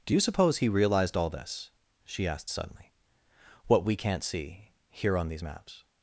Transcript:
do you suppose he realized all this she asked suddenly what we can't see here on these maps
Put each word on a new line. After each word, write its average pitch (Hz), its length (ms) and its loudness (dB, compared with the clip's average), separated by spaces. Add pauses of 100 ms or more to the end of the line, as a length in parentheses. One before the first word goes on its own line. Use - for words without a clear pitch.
do - 100 2
you 175 60 4
suppose 185 400 2
he 120 100 2
realized 98 480 4
all 85 120 0
this - 420 -10 (340)
she - 200 -4
asked 78 260 -6
suddenly - 440 -10 (720)
what 98 200 6
we 107 100 2
can't 95 260 -2
see 85 500 -8 (180)
here 98 260 0
on 85 120 0
these 80 140 -8
maps - 440 -12 (200)